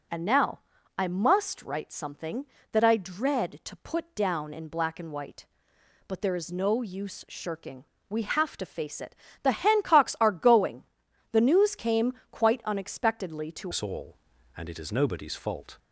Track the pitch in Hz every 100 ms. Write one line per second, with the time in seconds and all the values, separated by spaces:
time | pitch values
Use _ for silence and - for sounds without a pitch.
0 | _ 170 175 269 208 - _ _ _ -
1 | 185 185 226 415 - - - 147 - -
2 | 147 147 160 214 285 _ _ 220 226 226
3 | 190 180 262 277 180 - - - - 330
4 | 320 - 196 170 151 151 156 165 160 160
5 | 165 147 143 - - _ _ _ _ _
6 | - 190 196 180 165 180 196 233 220 185
7 | 202 - - - - - 156 131 - _
8 | _ 220 202 - 311 - 185 - 151 -
9 | - _ - - 269 - 403 427 - 311
10 | 220 - 220 175 247 233 165 120 _ _
11 | _ _ _ 220 240 359 415 - 233 226
12 | 240 247 _ - 226 247 - 202 190 -
13 | 226 226 175 156 156 - 185 - 101 85
14 | 71 - _ _ _ - 82 82 78 113
15 | 139 85 78 - - 82 - - _